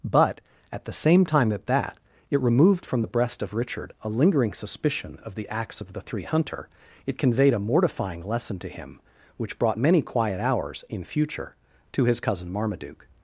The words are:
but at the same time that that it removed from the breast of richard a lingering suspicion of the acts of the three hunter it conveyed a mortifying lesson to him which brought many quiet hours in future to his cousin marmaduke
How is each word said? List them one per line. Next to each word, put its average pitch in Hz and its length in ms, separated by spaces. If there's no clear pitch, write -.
but 127 380
at - 140
the 110 80
same 175 320
time 135 240
that 104 180
that 127 300
it 143 100
removed 139 440
from 120 180
the 110 60
breast 120 360
of 101 120
richard 87 480
a 107 60
lingering 123 440
suspicion - 720
of 101 100
the 107 140
acts 113 320
of 95 140
the 101 80
three 101 240
hunter - 440
it 135 100
conveyed 127 380
a 104 40
mortifying 104 600
lesson 104 380
to 90 100
him 71 320
which - 220
brought 110 200
many 151 240
quiet 107 400
hours 104 480
in 95 140
future - 520
to 131 120
his 117 140
cousin 90 320
marmaduke 92 560